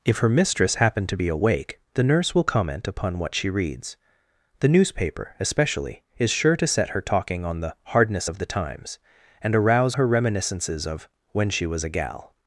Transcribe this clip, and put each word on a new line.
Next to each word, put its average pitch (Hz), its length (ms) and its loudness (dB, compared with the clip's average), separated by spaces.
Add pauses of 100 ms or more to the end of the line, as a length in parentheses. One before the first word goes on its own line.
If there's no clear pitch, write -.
If - 160 2
her 117 100 4
mistress 120 460 2
happen 110 320 2
to 98 100 -4
be 90 100 -2
awake, 82 520 0 (140)
the 127 100 2
nurse 156 300 2
will 175 100 4
comment 87 440 -2
upon 92 320 -4
what 82 160 -4
she - 140 -2
reads. 82 480 -4 (600)
The 135 80 4
newspaper, 151 720 2
especially, 82 640 -4 (140)
is 117 140 0
sure 160 240 2
to 160 120 -2
set - 220 0
her 98 120 -4
talking 90 440 -2
on 85 140 -4
the 80 240 -6
"hardness 107 460 2
of 82 120 -6
the 87 60 -2
times," - 540 -8 (420)
and 110 140 0
arouse 117 400 4
her 131 160 2
reminiscences 98 800 0
of 80 220 -8 (220)
"when 101 180 0
she 92 160 -2
was 80 180 -2
a 80 60 -4
gal." 78 460 -6 (120)